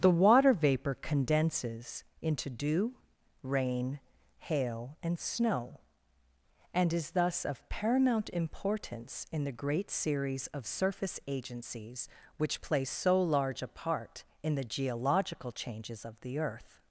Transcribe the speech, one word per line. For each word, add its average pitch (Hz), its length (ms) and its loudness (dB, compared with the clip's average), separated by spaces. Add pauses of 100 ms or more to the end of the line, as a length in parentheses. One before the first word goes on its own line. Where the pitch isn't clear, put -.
The 185 80 8
water 220 440 8
vapor 143 420 2
condenses 139 1080 0 (200)
into 151 260 -2
dew, 156 440 0 (500)
rain, 131 560 -2 (400)
hail, 127 640 -4
and 170 160 -2
snow, 180 600 -2 (960)
and 175 180 2
is 165 200 -2
thus 175 340 0
of - 240 -6
paramount 240 640 2
importance 170 1000 -4
in 156 120 -2
the 143 80 -2
great 143 400 -2
series 139 640 -2
of 139 100 -6
surface - 600 -2
agencies 120 840 -8 (280)
which - 240 0
play 143 220 0
so 185 380 2
large 139 400 0
a 127 60 -6
part - 560 -6 (180)
in 156 140 0
the 135 80 -2
geological 131 880 -2
changes 110 520 -8
of 110 180 -12
the 127 180 -6
earth. 117 400 -6 (100)